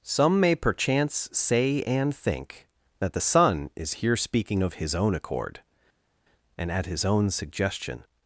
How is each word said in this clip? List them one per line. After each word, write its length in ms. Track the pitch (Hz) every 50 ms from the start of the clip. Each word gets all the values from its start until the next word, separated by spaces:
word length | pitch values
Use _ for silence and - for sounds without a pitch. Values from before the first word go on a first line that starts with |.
Some 380 | _ - - - 139 160 190 196
may 160 | 190 175 165
perchance 720 | - - 117 95 - - - 131 139 147 147 - - - -
say 520 | - - - - 120 120 127 135 143 147 -
and 320 | - 127 135 135 143 135
think 520 | - - 113 80 65 67 _ - - - _ _ _ _ _ _ _
that 140 | 98 90 -
the 80 | 90
Son 500 | - - - 165 175 139 92 76 71 69 _
is 180 | - 82 78 -
here 220 | - - 117 117
speaking 460 | - - - - 117 104 - 104 95
of 120 | 92 90 -
His 200 | - 80 76 76
own 200 | 85 101 107 92
accord, 460 | 76 - - - 62 53 50 50 - _ _ _ _ _ _ _ _ _ _ _ _ _ _ _ _ _ _ _
and 140 | - 87 82
at 140 | 82 95 87
His 180 | 87 85 76 -
own 260 | 95 104 104 104 98
suggestion. 760 | 90 - 82 76 - - 98 95 - - - - 60 60 - _ _ _ _